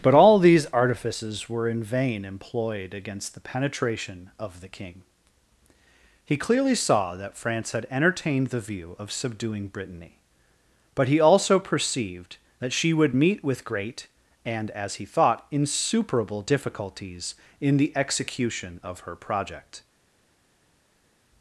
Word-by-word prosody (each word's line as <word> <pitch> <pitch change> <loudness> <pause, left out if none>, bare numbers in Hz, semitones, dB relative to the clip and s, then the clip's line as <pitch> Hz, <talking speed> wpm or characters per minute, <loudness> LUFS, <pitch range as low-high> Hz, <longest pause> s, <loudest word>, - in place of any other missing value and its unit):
But 130 0 +6
all 210 +6 +11
these 170 -4 +7
artifices 115 -4 -1
were 115 0 -2
in 115 0 -4
vain 120 -2 -2
employed 100 0 -7
against 100 0 -9
the - - -19
penetration 120 -9 -5
of 95 -5 -11
the 95 - -16
king. 95 -2 -16 1.2
He 150 - 0
clearly 255 - +2
saw 95 - +2
that 100 +2 -12
France 115 -2 -4
had 120 0 -4
entertained 145 -2 +1
the 125 -1 -5
view 90 -5 -11
of 105 0 -11
subduing 110 -5 -5
Brittany; 95 -4 -13 0.8
but 135 -2 +2
he 150 +4 +4
also 190 +4 +7
perceived, 120 - -3 0.2
that 125 0 -4
she 165 +6 +2
would 155 -5 +3
meet 165 +10 +3
with 130 -3 -3
great, 105 +4 -7 0.4
and, 110 -3 -5
as 100 -1 -6
he 100 - -11
thought, 160 +9 +2
insuperable 145 - 0
difficulties 100 -8 -4 0.3
in 140 -1 +3
the 145 +2 +2
execution 120 -9 -2
of 90 0 -11
her 85 -1 -13
project. - - -7
115 Hz, 135 wpm, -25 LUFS, 100-140 Hz, 1.2 s, all